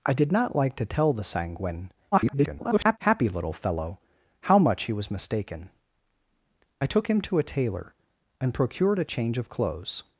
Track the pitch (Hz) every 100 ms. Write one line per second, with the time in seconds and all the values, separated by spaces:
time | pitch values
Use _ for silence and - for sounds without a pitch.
0 | - 135 147 202 247 - 135 - 113 -
1 | 156 113 98 90 85 87 92 82 92 _
2 | _ 202 - 139 143 71 233 208 214 214
3 | 208 226 113 90 82 78 98 82 80 90
4 | _ _ _ _ - 196 147 113 - 104
5 | 101 98 - 110 98 82 90 _ _ _
6 | _ _ _ _ _ _ _ _ 139 -
7 | 226 214 - 170 143 - 123 92 85 _
8 | _ _ _ _ 127 - 127 - 190 196
9 | 160 - 117 117 113 - 98 78 - -
10 | -